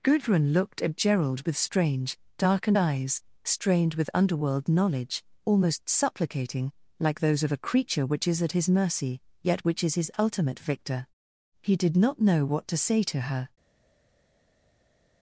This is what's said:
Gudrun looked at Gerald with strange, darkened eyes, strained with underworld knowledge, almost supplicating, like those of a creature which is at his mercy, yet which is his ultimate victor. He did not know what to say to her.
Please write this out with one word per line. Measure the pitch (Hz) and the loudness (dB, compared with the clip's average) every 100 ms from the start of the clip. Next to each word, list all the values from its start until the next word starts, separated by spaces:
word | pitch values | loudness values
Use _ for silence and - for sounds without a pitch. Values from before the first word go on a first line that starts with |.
Gudrun | - 294 240 180 143 | 2 0 2 2 4
looked | 160 196 - | 2 -2 -4
at | 175 156 | -4 0
Gerald | 208 208 143 131 | 0 2 0 -2
with | 165 | -4
strange, | 143 - 196 160 135 131 - - - | -4 -2 0 0 0 -4 -8 -18 -2
darkened | 185 190 - | 2 2 2
eyes, | 202 170 135 135 - - - | 2 2 0 -4 -6 -10 -14
strained | - - 202 175 165 | -8 -2 2 2 2
with | 160 151 | 0 -2
underworld | 180 190 156 147 135 139 | 2 2 2 0 0 2
knowledge, | 165 196 135 120 - - - - | 2 2 -2 -4 -10 -12 -8 0
almost | 208 175 - - | 2 2 -2 -4
supplicating, | - 262 - 165 139 127 131 131 - - _ | -2 -2 -2 -4 -4 -4 -4 -6 -8 -20 _
like | 160 151 | -2 2
those | 156 147 | 0 2
of | 147 | 0
a | 147 | -2
creature | - 254 254 - | 0 -2 0 -2
which | 135 147 175 | -2 -2 -2
is | 170 | -2
at | 170 | -2
his | 180 170 | 0 2
mercy, | 185 190 - 135 127 - _ | 2 2 -2 -6 -8 -14 _
yet | 180 175 | -4 0
which | 170 165 | -2 -2
is | 170 | -2
his | 170 160 - | -2 -4 -2
ultimate | 214 - 143 120 | -2 0 -2 -2
victor. | - 139 - 127 131 _ _ _ _ _ | -6 -6 -4 -6 -8 _ _ _ _ _
He | - 190 | -2 0
did | 180 175 | 2 4
not | 233 - | 2 4
know | 208 165 | 2 4
what | 139 151 - | 2 -2 -4
to | 160 | -6
say | - 220 | 0 0
to | 202 139 | 0 -4
her. | 127 131 131 _ _ _ _ _ _ _ _ _ _ _ _ _ _ _ _ _ _ | -4 -4 -6 _ _ _ _ _ _ _ _ _ _ _ _ _ _ _ _ _ _